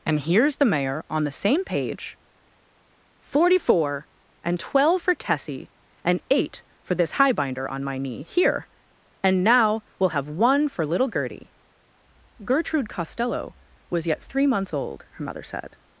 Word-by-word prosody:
'And 155 -1 +1
here's 225 - +3
the 285 - +4
mayor 140 - 0
on 155 0 0
the 145 - -1
same 265 - +1
page - - -5 1.0
forty 350 +5 +4
four! 145 - +1 0.4
And 175 +1 -1
twelve 300 - +3
for 360 - +4
Tessie, - - -3 0.3
and - - +2
eight - - +1 0.2
for 180 - -2
this 175 -3 0
highbinder 140 - +2
on 135 0 -5
my 135 -1 -4
knee, 135 0 -6
here! 355 - +1 0.6
And 190 -1 +4
now 220 -1 +5 0.2
we'll 190 -1 +4
have 145 -4 -2
one 245 - +3
for 190 - -3
little 180 - +1
Gertie!' - - -5 0.9
Gertrude 270 0 0
Costello 235 +8 -4 0.3
was 170 -1 -2
yet 155 - -1
three 275 +1 +1
months 195 - 0
old, 135 - -5
her - - -9
mother - - -7
said. - - -9
185 Hz, 155 wpm, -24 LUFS, -, 1.0 s, now